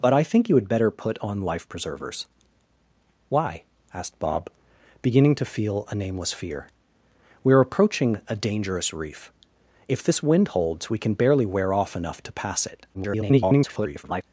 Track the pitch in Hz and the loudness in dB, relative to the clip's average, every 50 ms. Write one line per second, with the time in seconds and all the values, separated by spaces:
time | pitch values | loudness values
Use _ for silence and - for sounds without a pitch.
0 | - 123 131 143 156 - - 226 233 - 143 127 101 95 117 113 113 107 - - | 4 4 4 4 2 4 2 2 4 6 4 4 4 2 0 2 2 2 0 -2
1 | - 113 110 - - 104 104 101 98 85 82 87 - _ - 85 - 80 71 - | -6 -6 -4 -4 -6 -6 -4 -4 -4 -4 -4 -6 -8 _ -12 -10 -8 -8 -8 -8
2 | - - - - - _ _ _ _ _ _ _ _ _ _ _ _ _ _ _ | -10 -12 -12 -14 -16 _ _ _ _ _ _ _ _ _ _ _ _ _ _ _
3 | _ _ _ _ _ _ 139 147 165 110 82 82 _ _ _ _ _ _ - 95 | _ _ _ _ _ _ -2 -2 -2 -2 -8 -12 _ _ _ _ _ _ -14 -12
4 | 82 - _ _ 85 78 78 78 - - _ _ _ _ _ _ _ _ _ _ | -12 -12 _ _ -4 -2 -2 -4 -6 -8 _ _ _ _ _ _ _ _ _ _
5 | - 131 113 135 139 147 147 - 131 - - - 107 107 101 101 - - 107 104 | -2 2 4 6 6 6 4 0 -2 -6 -4 -4 -4 -2 -2 -4 -6 -4 -6 -6
6 | 98 95 95 92 85 - - - - 85 73 69 - - _ _ _ _ _ _ | -4 -4 -6 -6 -6 -8 -8 -8 -8 -8 -8 -10 -12 -16 _ _ _ _ _ _
7 | _ _ _ _ _ _ _ _ _ 131 135 135 127 127 - - 202 214 - - | _ _ _ _ _ _ _ _ _ 6 6 6 6 4 2 2 2 2 2 0
8 | 131 120 110 104 _ - 113 101 - 107 104 107 101 95 92 90 80 - - 80 | 0 0 0 -2 _ -8 -6 -4 -2 -4 -2 -2 -4 -4 -4 -4 -6 -6 -6 -8
9 | 78 76 73 - - - _ _ _ _ _ _ _ _ _ _ _ - 123 - | -10 -10 -10 -18 -20 -20 _ _ _ _ _ _ _ _ _ _ _ -4 -4 0
10 | - - - - - 147 160 180 202 - - 90 85 82 82 85 - - 113 104 | 0 0 0 0 2 2 4 4 2 2 0 -2 -2 -2 -4 -6 -6 -6 -6 -2
11 | - 113 104 - 120 131 147 139 117 95 92 98 95 95 95 101 95 - - 95 | -2 -2 0 2 2 4 4 2 2 0 -2 -2 0 0 0 0 -2 -2 -6 -8
12 | 85 82 80 - _ - - - - 101 92 - - - - _ - _ _ 95 | -8 -8 -10 -10 _ -14 -12 -8 -8 -6 -4 -6 -6 -8 -10 _ -20 _ _ -8
13 | 95 101 101 110 107 101 139 135 - 95 131 143 139 - - - 107 92 71 - | -6 -4 -4 -4 2 4 4 6 6 6 6 6 4 0 -2 -6 -6 -6 -6 -12
14 | - - 90 92 - _ | -8 -6 -6 -6 -6 _